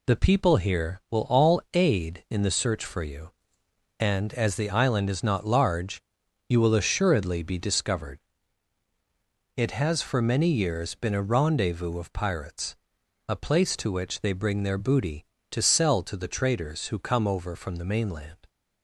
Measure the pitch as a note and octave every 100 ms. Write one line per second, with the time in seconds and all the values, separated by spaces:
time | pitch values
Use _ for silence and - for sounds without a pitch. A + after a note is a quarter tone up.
0 | - A#2+ - G3 F3+ C3 F#2+ F2+ E2 F#2
1 | _ A2 - B2+ D#3 F3 - F3 F3+ G2
2 | E2 E2+ _ G#2+ G2+ - A#2 A2+ - F#2
3 | D#2 C#2+ D#2+ _ _ _ _ _ _ _
4 | G#2+ G2 G#2+ - A2 - G#2 G2+ B2+ G#2+
5 | G2 F#2+ A2+ G2 G#2+ B2 A#2+ E2+ F#2 -
6 | _ _ _ _ _ A#2+ A2+ G#2+ - -
7 | G3 B2+ F#2 F2 E2+ F2+ G2+ - - F2+
8 | D2 C#2 _ _ _ _ _ _ _ _
9 | _ _ _ _ _ - A#2 - D3 E3
10 | - B2+ A#2 C3 E3+ C3 F#2 E2 E2+ -
11 | A2 G2+ G2+ A#2+ D#3 D3 F#2 E2+ F2 E2+
12 | E2 - G#2 E2+ C#2+ - - - _ _
13 | _ _ - G#2 - D3+ F#3 - A2+ F2+
14 | F#2 - G#2 F#2 G#2 G2+ G2 G2 G2 C#3
15 | F#2 D2+ _ _ _ - - - D#3+ A2
16 | - F#2+ F2+ - C3 A#2 D#2 D#2 - G#2+
17 | - B2 G#2 F#2+ F2 E2 - F2 F2 G#2+
18 | A2 D#2 D2+ E2+ - _ _ _